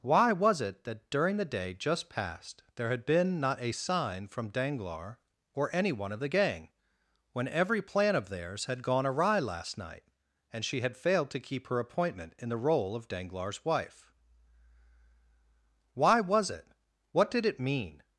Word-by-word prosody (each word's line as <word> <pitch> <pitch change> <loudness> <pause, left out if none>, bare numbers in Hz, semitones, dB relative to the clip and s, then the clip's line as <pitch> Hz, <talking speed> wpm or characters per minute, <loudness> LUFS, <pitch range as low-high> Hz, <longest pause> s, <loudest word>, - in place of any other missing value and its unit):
Why 165 - +6
was 210 +2 +4
it 100 0 -5
that 115 0 -10
during 165 +8 +2
the 205 - 0
day 90 - -5
just 165 - -1
past 85 -6 -7
there 115 -1 -3
had 125 -2 -2
been 175 +4 +3
not 135 -2 0
a 120 -1 -1
sign 115 - -2
from 110 0 -7
Danglar 110 - -4 0.3
or 145 +4 -1
any 185 +1 +3
one 100 -5 -5
of 105 - -9
the 145 - -2
gang, 150 - +2 0.6
when 125 +1 -2
every 190 +6 +2
plan 205 0 +3
of 95 - -1
theirs 95 +1 -6
had 125 -1 -4
gone 130 +2 +2
awry 170 +10 +4
last 85 - -5
night, - - -12 0.5
and 115 -1 -6
she 130 +4 -1
had 125 0 -2
failed 165 +1 +2
to 140 - -4
keep 130 +1 -8
her 125 -1 0
appointment 120 - -3
in 120 - -8
the 115 0 -2
role 125 -6 +1
of 115 -1 -9
Danglar's 95 - -7
wife? 160 -2 -2 1.8
Why 230 +2 +7
was 210 +1 +3
it? - - -10 0.5
What - - +5
did 240 -2 +1
it 205 - +1
mean? 125 - -3
130 Hz, 180 wpm, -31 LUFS, 105-170 Hz, 1.8 s, Why